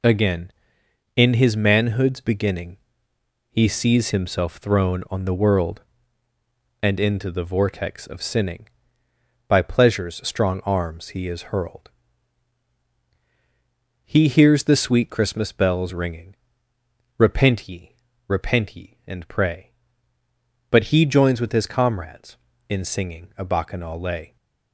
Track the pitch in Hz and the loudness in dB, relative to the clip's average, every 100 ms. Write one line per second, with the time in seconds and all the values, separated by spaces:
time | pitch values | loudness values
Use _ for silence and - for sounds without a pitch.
0 | 120 107 104 85 85 _ _ _ _ _ | 2 2 0 -2 -10 _ _ _ _ _
1 | _ - 120 120 127 107 104 104 117 110 | _ 2 4 6 2 4 4 4 2 0
2 | 135 127 - 104 104 90 87 98 _ _ | -2 -2 -4 -2 -2 -4 -10 -18 _ _
3 | _ _ _ _ _ - 110 - 120 120 | _ _ _ _ _ 0 0 0 0 0
4 | 110 101 90 - 87 - 104 101 92 92 | 0 -4 -4 -4 -6 -6 0 2 2 -2
5 | - 95 92 92 104 98 85 - _ _ | -6 -6 -4 0 2 2 0 -8 _ _
6 | _ _ _ _ _ _ _ _ 104 98 | _ _ _ _ _ _ _ _ -2 0
7 | 104 98 95 87 87 92 98 - - - | -2 -2 -6 -8 -4 -2 -2 -2 -10 -10
8 | - - - 117 95 85 - _ _ _ | -18 -14 -4 -2 -2 -6 -18 _ _ _
9 | _ _ _ _ _ 98 87 - 123 104 | _ _ _ _ _ 2 2 4 4 2
10 | 87 - - - 101 95 98 95 82 82 | -10 -10 -10 -2 -2 -2 -4 -4 -4 -10
11 | - 98 90 87 - 101 85 - _ _ | -12 -8 -8 -8 -6 -6 -6 -12 _ _
12 | _ _ _ _ _ _ _ _ _ _ | _ _ _ _ _ _ _ _ _ _
13 | _ _ _ _ _ _ _ _ _ _ | _ _ _ _ _ _ _ _ _ _
14 | _ 156 156 151 151 151 - 143 - 120 | _ 2 4 6 6 6 2 0 2 0
15 | - - 101 - 104 - 95 90 90 90 | 0 -2 -2 -2 -8 0 0 0 -6 -6
16 | 87 82 90 _ _ _ _ _ _ _ | -8 -8 -20 _ _ _ _ _ _ _
17 | _ - 110 - 135 120 - 87 - _ | _ 2 2 4 2 2 -6 -18 -20 _
18 | _ _ - 98 - 123 104 98 - _ | _ _ -6 -4 0 -2 -2 -12 -20 _
19 | - 90 - - 92 80 _ _ _ _ | -14 -14 -8 -2 -2 -2 _ _ _ _
20 | _ _ _ _ _ _ _ 117 101 156 | _ _ _ _ _ _ _ 2 4 2
21 | 156 139 135 120 117 113 - - 123 104 | 4 4 4 2 -2 -2 -2 -2 -2 -2
22 | 82 - - - _ _ _ 98 90 - | -10 -18 -20 -20 _ _ _ -6 -6 -6
23 | 92 82 87 - 92 87 85 90 82 82 | -8 -10 -18 -14 -4 -4 -4 -10 -10 -8
24 | 90 85 76 _ _ _ _ | -6 -8 -10 _ _ _ _